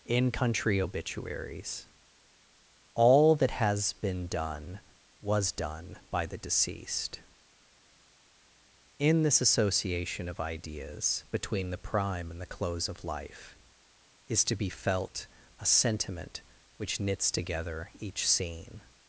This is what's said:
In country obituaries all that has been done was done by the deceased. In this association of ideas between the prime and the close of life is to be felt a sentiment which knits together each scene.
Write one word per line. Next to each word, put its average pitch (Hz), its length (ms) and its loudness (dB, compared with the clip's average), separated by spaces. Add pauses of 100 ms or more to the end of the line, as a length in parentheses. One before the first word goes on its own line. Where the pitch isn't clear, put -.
In 123 260 4
country 113 500 2
obituaries - 1080 -6 (1080)
all 143 400 8
that 135 160 2
has 104 420 0
been 92 340 -2
done 80 520 -4 (420)
was 101 320 2
done 80 440 -6 (120)
by 85 160 0
the - 120 -8
deceased. - 840 -4 (1800)
In 156 240 6
this 151 180 4
association 92 880 2
of 87 120 -6
ideas 78 920 -4
between 95 380 -2
the 90 80 -4
prime 95 540 -2
and 85 100 -8
the 90 40 -6
close 87 440 -4
of 90 160 -10
life 76 500 -8 (720)
is 117 180 2
to 113 100 2
be 98 140 0
felt - 580 -2 (320)
a 101 60 -10
sentiment 101 760 0 (360)
which - 220 -4
knits 98 320 0
together 82 580 -4 (100)
each - 280 -4
scene. 85 540 -2 (260)